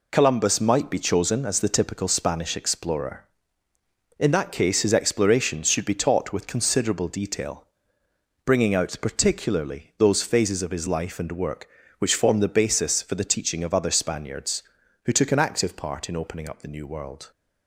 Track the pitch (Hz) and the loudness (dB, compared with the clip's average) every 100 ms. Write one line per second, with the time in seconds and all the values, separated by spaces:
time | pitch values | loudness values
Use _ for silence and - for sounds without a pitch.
0 | _ - 139 123 101 - 110 131 - 90 | _ 4 4 4 0 2 2 2 2 -4
1 | - 90 87 113 131 - 107 - 104 - | 0 2 2 -2 -2 -2 0 0 -2 -2
2 | 92 - 92 80 80 - - - 85 76 | -2 0 0 -2 -4 -6 -4 -4 -4 -4
3 | 67 - _ _ _ _ _ _ _ _ | -4 -10 _ _ _ _ _ _ _ _
4 | _ _ 147 175 - - 92 - 107 107 | _ _ 2 2 -2 0 2 2 2 2
5 | - - 101 123 - 78 78 - - 98 | 2 2 4 4 2 -2 0 0 -2 -2
6 | - 117 - 98 - 123 - 131 113 90 | 2 0 0 -8 -6 -4 0 0 0 -2
7 | 87 101 101 - 71 67 _ _ _ _ | -4 -4 -6 -6 -8 -10 _ _ _ _
8 | _ _ _ _ - 127 110 95 87 - | _ _ _ _ 2 4 4 2 0 -2
9 | - - 202 - - 90 71 69 - _ | -4 2 2 2 -2 -2 -2 -10 -14 _
10 | 107 95 - 117 104 95 90 90 82 82 | 4 4 2 2 2 -2 -4 -4 -2 -2
11 | 90 - 82 85 87 64 - _ _ _ | -4 -6 -8 -4 -6 -6 -16 _ _ _
12 | 95 - 117 107 101 110 107 - 78 - | 0 4 4 4 4 2 2 0 0 -2
13 | - 90 95 - - 82 85 92 85 - | -2 -6 -2 -2 -2 -4 0 0 0 -2
14 | - 76 71 69 - - _ _ _ _ | -2 -8 -8 -8 -6 -8 _ _ _ _
15 | - - 135 135 156 - 92 - 76 69 | -2 2 2 2 0 -2 -6 -6 -10 -8
16 | - 85 80 82 76 - 73 73 71 78 | -6 -6 -6 -10 -12 -12 -14 -12 -10 -10
17 | 69 67 - _ _ _ | -12 -14 -20 _ _ _